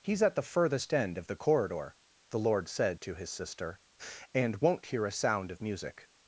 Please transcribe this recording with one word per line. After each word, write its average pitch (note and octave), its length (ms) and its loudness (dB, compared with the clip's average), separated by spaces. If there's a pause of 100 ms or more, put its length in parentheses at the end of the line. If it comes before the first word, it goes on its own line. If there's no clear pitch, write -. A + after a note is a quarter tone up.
"He's G3+ 200 2
at G3 120 4
the D3+ 60 2
furthest D#3 540 0
end F#2+ 240 0
of F2 80 -10
the G2+ 80 -4
corridor," F#2 600 2 (360)
the A2+ 80 -2
Lord G#2+ 280 2
said F#2+ 360 0
to F#2 140 -8
his E2+ 140 -10
sister, - 520 -8 (520)
"and A#2 280 0
won't D#3+ 260 2
hear A2+ 180 -2
a G2+ 60 -2
sound G2 400 0
of F2+ 100 -10
music." G2+ 480 -6 (200)